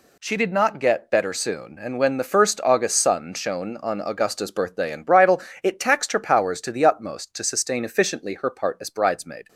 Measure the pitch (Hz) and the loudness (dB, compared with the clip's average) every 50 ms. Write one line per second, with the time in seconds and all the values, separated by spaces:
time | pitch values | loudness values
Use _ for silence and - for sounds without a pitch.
0 | _ _ _ _ - - 214 208 233 185 180 196 208 220 208 143 131 123 113 - | _ _ _ _ -6 -6 -2 -2 -2 -2 0 0 0 0 0 2 2 2 2 2
1 | - _ - 110 98 95 90 - - 120 92 71 60 58 73 - 104 123 127 123 | 0 _ 2 2 2 0 -6 -4 -4 -4 -4 -6 -8 -16 -16 -12 -10 -8 0 0
2 | 135 135 135 131 127 - - 202 208 208 - - - 123 127 120 117 110 - - | 0 0 2 -2 -4 2 4 4 4 4 2 -2 2 2 2 2 2 0 0 2
3 | - 135 98 82 76 82 92 - - 110 95 87 92 107 120 - - 113 107 101 | 2 2 2 0 -2 -10 -10 -6 -6 -4 -4 -4 -6 -8 -10 -8 -6 -6 -4 -4
4 | - - 107 98 110 101 - - 104 90 - - 92 90 _ - 90 80 76 78 | -4 -6 -2 -2 -2 -2 0 -4 -6 -4 -2 -4 -4 -4 _ -4 -4 -4 -4 -8
5 | 78 - 175 185 185 185 185 - - - - - - 190 185 - - 240 277 285 | 0 4 6 8 8 8 4 2 0 -18 -16 -4 -4 -4 -2 -2 0 0 0 0
6 | - - - - - - 143 117 98 92 90 - - 131 117 127 156 156 - - | 0 -4 -4 -4 0 2 2 2 2 0 -4 -6 -8 -8 -2 4 4 4 4 2
7 | 110 92 69 - - _ _ - 113 - - - - - 127 123 117 110 - - | -8 -12 -10 -12 -14 _ _ -6 -6 -4 -4 -4 -4 -4 -4 -4 -4 -2 0 0
8 | 185 - - - - 101 98 - - 127 - - - 90 - _ - - _ 110 | 0 0 -2 -8 -8 -10 -8 -4 -6 -6 -4 -2 -4 -4 -4 _ -14 -12 _ 0
9 | 104 98 87 - - 85 67 57 - _ _ | 0 0 0 -2 -8 -14 -14 -16 -16 _ _